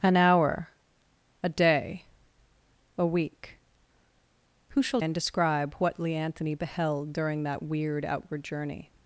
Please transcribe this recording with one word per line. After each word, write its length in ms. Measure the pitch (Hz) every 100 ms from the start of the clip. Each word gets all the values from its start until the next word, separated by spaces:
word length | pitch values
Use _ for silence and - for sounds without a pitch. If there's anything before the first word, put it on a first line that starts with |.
An 140 | 190 180
hour... 520 | 180 180 147 - 165 _ _ _ _ _ _ _
A 60 | 175
day... 560 | 156 170 147 87 185 - _ _ _ _ _ _ _ _ -
A 80 |
week... 540 | 175 170 160 _ - - _ _ _ _ _ _ _ _ _ _ _
Who 120 | 277
shall 220 | 262 247
and 140 | 160
describe 640 | 160 - - 165 151 143 -
what 200 | 175 -
Lee 160 | 165
Anthony 400 | 156 160 - 160
beheld 580 | 147 156 - 160 143 147
during 300 | 151 156 151
that 200 | 147 139
weird 420 | 151 156 156 147
outward 400 | 143 143 - 147
journey? 460 | 139 147 147 - - _